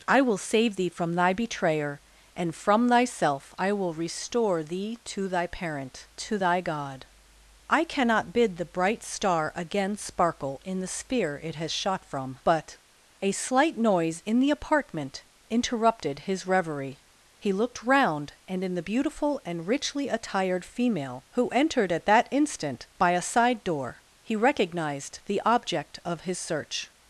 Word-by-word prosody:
I 245 - +7
will 235 -7 +3
save 220 +1 +2
thee 180 -1 0
from 170 0 -3
thy 180 +1 +4
betrayer, 155 -10 -1 0.3
and 170 -3 -3
from 210 +7 +4
thyself; 240 - +2
I 185 +2 +2
will 190 -4 -1
restore 170 +3 -1
thee 190 +8 -6
to 195 -2 -4
thy 180 -2 0
parent 150 -7 -8
to 215 - -4
thy 180 -1 +2
God. 145 -6 -6 0.6
I 315 - +5
cannot 230 - +2
bid 230 -5 +3
the 175 0 -5
bright 185 +6 0
star 170 -6 0
again 195 +4 -2
sparkle 145 -9 -1
in 185 0 -5
the 185 - -5
sphere 175 - -2
it 160 -1 -7
has 160 -1 -5
shot 190 +1 -1
from, 130 -2 -8
but" 160 -3 +2 0.4
A 195 0 +1
slight 270 - +3
noise 175 -7 +2
in 225 +4 +2
the 280 +3 +5
apartment 255 - -1 0.2
interrupted 225 - +1
his 190 +5 -4
reverie. 155 -8 -1 0.4
He 200 - 0
looked 235 +6 -2
round, 230 - +3
and 185 0 -4
in 180 -1 -3
the 175 - -3
beautiful 285 - -1
and 170 -1 -6
richly 280 +3 -1
attired 190 -5 -1
female 150 - -2
who 245 0 +1
entered 240 - +3
at 160 - -2
that 215 +4 +6
instant 255 - -1
by 180 -2 +5
a 180 0 +2
side 240 +3 +3
door 140 -10 -4 0.2
he 225 - -3
recognized 175 - 0
the 200 0 -1
object 220 -10 +1
of 170 -1 -6
his 185 -2 -3
search. - - -4
185 Hz, 160 wpm, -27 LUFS, 165-230 Hz, 0.6 s, I